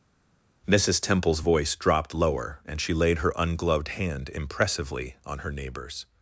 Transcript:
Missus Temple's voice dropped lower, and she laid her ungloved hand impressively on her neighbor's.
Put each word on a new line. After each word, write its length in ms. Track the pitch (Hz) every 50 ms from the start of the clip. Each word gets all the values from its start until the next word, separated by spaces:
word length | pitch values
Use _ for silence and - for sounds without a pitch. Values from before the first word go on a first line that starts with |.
| _ _ _ _ _ _ _ _ _ _ _ _ _
Missus 320 | - 98 101 - - 90 -
Temple's 420 | - - 101 92 85 85 78 78
voice 360 | 80 85 82 78 73 - -
dropped 400 | - - 90 80 78 78 - -
lower, 460 | 80 85 80 71 64 58 - - - _
and 140 | - 76 78
she 140 | - - 85
laid 260 | 80 82 85 85 78
her 140 | 85 87 -
ungloved 520 | - 85 85 85 80 85 85 80 76 73 -
hand 400 | - - 98 87 76 67 67 -
impressively 880 | - 80 76 69 - - 113 104 - - 73 69 73 64 64 64 - _ _
on 140 | 71 73 71
her 120 | - 78
neighbor's. 540 | 71 69 69 65 62 64 64 64 - - - _ _ _